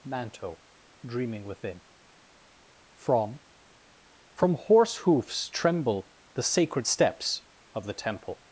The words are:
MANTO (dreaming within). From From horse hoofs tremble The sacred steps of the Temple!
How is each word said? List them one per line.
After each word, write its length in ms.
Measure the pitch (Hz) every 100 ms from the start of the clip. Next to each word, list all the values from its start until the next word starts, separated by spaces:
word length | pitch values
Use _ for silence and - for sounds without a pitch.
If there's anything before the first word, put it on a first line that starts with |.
MANTO 540 | 135 131 113 - 95 82 - _ _ -
(dreaming 380 | 123 120 123 107
within). 380 | 101 95 104 90 - - _ - _ - _ _ _ _ _
From 440 | - - 123 107 139 _ _ _ _ _ _ _ _ _
From 200 | - 180
horse 440 | 170 - 220 220 -
hoofs 520 | - 147 - - -
tremble 600 | - 170 170 123 98 - _ - -
The 80 |
sacred 440 | - - 165 139 117
steps 600 | - 139 - - - - - -
of 120 | 110 101
the 120 | -
Temple! 460 | 110 104 - 90 -